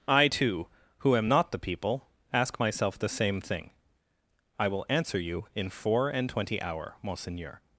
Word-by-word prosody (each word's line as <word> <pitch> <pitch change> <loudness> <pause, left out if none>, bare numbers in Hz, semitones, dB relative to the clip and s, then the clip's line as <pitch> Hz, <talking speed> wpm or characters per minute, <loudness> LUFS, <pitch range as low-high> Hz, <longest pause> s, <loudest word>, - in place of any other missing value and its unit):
I, 140 +1 +9
too, 140 - +2 0.3
who 135 -2 +5
am 110 -1 +2
not 170 0 +5
the - - -4
people, 115 +9 -3 0.3
ask 125 +1 +2
myself 105 -4 0
the 105 - -1
same 100 -4 0
thing." - - -6 0.9
"I 105 -1 +3
will 100 0 -3
answer 140 -8 +1
you 85 +2 -5
in 95 -2 -2
four 115 +7 +1
and 130 -3 -1
twenty 105 -2 -2
hour, 80 -3 -6
monseigneur. 85 -2 -8
110 Hz, 170 wpm, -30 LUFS, 95-130 Hz, 0.9 s, I